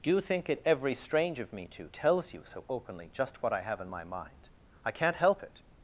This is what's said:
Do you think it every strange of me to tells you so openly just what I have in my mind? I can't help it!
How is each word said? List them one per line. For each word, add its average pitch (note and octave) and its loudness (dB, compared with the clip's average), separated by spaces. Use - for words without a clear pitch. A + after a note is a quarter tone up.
Do C#3+ 2
you F#3 6
think F#3 -2
it C#3+ 0
every C#3 4
strange D#3 2
of A2 -8
me F#2 -8
to E2 -12
tells E3+ 2
you E2 -12
so - -12
openly F2+ -8
just - -2
what A2+ 2
I G2 0
have G2+ -4
in F#2 -8
my F2 -8
mind? F2+ -10
I A2+ 0
can't E3 0
help F#3+ 4
it! - -18